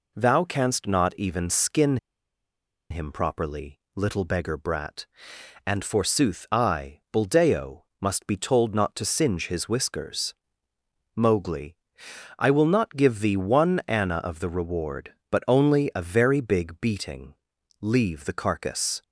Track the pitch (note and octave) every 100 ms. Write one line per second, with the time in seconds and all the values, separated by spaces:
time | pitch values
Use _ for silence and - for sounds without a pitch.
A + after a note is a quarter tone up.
0 | _ - A#2+ C#3+ F3 C#3+ B2+ B2+ G2+ F#2+
1 | F2+ - G2 F2 F2 - - - C#3+ B2+
2 | _ _ _ _ _ _ _ _ _ D2+
3 | D2+ - E2 - D#2 D2 C#2+ - _ -
4 | G2+ G#2 F2 F#2 E2 D2+ E2+ D#2 D2+ -
5 | - _ - - - - - G2+ - G#2+
6 | F2+ - B2+ F2+ - A2 A2+ D#2 C#2 -
7 | _ A2+ G2+ E3 E3+ E2 C2+ C2+ _ _
8 | F#2+ - - G2 - B2+ A#2 G#2 G#2 -
9 | G#2+ - D#3 E2+ - F2 - A#2+ - D#2+
10 | - - - - _ _ _ _ _ _
11 | _ - A#2 G#2+ F2+ D2 D2 _ _ _
12 | - - - - B2+ C#3+ D#3 G3+ A3+ C3+
13 | C3+ G#2+ G#2+ G2 F#2+ C3+ F3 F3+ - A2
14 | F#2+ E2 - D#2+ F#2 F2 E2+ F2 D#2 C#2
15 | - _ _ G#2 - C3 D3 C#3+ C#3+ F#2
16 | F2 G#2 B2 C#3+ A#2+ F#2+ E2+ E2 A#2+ G#2
17 | - C2 C2+ - _ _ _ _ G#2 B2+
18 | G#2 D2+ - - G#2 E2 - - - -
19 | _